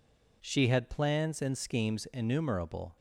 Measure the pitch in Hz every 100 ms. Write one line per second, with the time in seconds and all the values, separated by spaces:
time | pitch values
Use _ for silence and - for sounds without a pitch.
0 | _ _ _ _ - - 123 127 120 -
1 | 147 151 160 151 135 135 - 123 110 107
2 | - 131 113 139 156 95 85 87 87 -